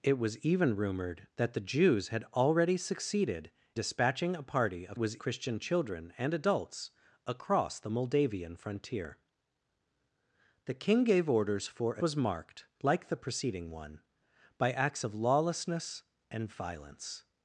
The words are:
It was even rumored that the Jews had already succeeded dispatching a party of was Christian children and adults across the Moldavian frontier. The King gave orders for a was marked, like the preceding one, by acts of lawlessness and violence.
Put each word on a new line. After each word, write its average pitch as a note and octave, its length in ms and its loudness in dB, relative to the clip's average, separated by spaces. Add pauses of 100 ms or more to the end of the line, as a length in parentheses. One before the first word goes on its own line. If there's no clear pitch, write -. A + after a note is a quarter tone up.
It C#3 140 4
was A2+ 260 -2
even D#3+ 320 4
rumored F#2 600 -2
that A#2+ 180 0
the - 60 0
Jews A#2 480 4
had A2 160 -4 (100)
already D#3+ 420 4
succeeded F3 760 -4 (220)
dispatching C3 600 0
a D3+ 80 -10
party G2 420 0
of G2+ 140 -10
was A2+ 260 -2
Christian A#2 400 -4
children G2+ 580 -2
and C3 160 -2
adults E3 600 -2 (340)
across B2 540 -2
the A2 100 -8
Moldavian A#2 680 0
frontier. G2+ 640 -8 (1500)
The C3 100 -4
King A#3 280 4
gave F3+ 260 4
orders G#2 360 2
for A#2 280 -2
a - 100 -2
was D3+ 140 0
marked, G2+ 500 -2 (160)
like D3+ 260 2
the E3 80 -2
preceding F#2 540 -6
one, D#2 300 -12 (580)
by B2+ 140 2
acts C3 320 -2
of G#2 100 -4
lawlessness D#3 880 0 (300)
and A2+ 200 -6
violence. D#2 720 -10 (180)